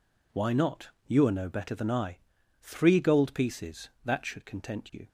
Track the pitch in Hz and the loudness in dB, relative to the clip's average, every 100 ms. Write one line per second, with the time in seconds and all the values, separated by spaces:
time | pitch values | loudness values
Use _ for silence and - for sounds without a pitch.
0 | _ _ _ 95 110 123 160 - - _ | _ _ _ -4 0 0 0 -4 -20 _
1 | _ 131 131 95 90 104 - 107 107 123 | _ 4 4 2 -4 -6 -8 -4 -2 -2
2 | 95 87 _ _ _ _ - - 165 185 | -4 -10 _ _ _ _ -20 2 4 6
3 | - 151 139 - 123 - 82 80 - _ | 6 4 4 0 -4 -4 -12 -12 -20 _
4 | 120 123 - - - 98 - 104 - - | -6 -4 -6 -12 -12 -12 -8 -10 -10 -18
5 | 92 | -16